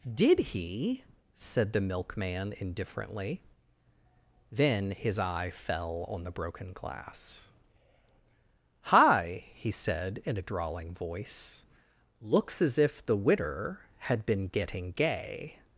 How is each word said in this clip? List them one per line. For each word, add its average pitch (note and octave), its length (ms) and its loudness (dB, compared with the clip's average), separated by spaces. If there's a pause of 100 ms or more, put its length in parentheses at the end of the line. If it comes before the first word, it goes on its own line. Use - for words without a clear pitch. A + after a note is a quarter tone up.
"Did G3 300 6
he," A#2 640 -2 (320)
said G#2+ 380 0
the G#2+ 80 2
milkman F#2+ 720 -2
indifferently. G2+ 880 -6 (1080)
Then G#2+ 400 2
his G2+ 280 0
eye F2+ 320 -2
fell E2+ 560 -4
on F2+ 160 -6
the F2 80 -8
broken F2+ 420 -6
glass. - 760 -8 (1300)
"Hi!" A#2+ 680 6
he - 180 -2
said F#2 540 -2
in B2+ 120 -2
a F#2+ 40 -4
drawling E2+ 520 -4
voice, - 680 -6 (580)
"looks B2 400 2
as D3+ 180 4
if - 260 4
the A2 120 4
widder G2+ 640 0 (180)
had A#2 260 0
been G2 220 2
getting F2+ 460 -4
gay." C#3 680 -4 (180)